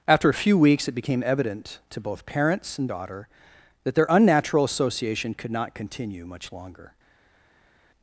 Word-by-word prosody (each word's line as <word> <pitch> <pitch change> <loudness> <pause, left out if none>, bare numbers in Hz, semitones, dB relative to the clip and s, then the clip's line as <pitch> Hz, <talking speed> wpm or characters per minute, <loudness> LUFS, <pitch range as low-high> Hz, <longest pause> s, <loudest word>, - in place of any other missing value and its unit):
After 155 0 +6
a - - +2
few 205 +7 +3
weeks 145 -3 +5
it - - -4
became 125 +1 -3
evident 125 -6 -3
to 120 - -10
both 100 -3 -9
parents 150 +3 -2
and 130 -2 -3
daughter 95 -2 -10 0.6
that 130 - -4
their 160 0 +4
unnatural 165 -5 +5
association 115 -4 -2
could 120 +1 -11
not 115 0 -5
continue 105 -5 -10
much 90 0 -14
longer. 90 -2 -18
125 Hz, 155 wpm, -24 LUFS, 105-145 Hz, 0.6 s, After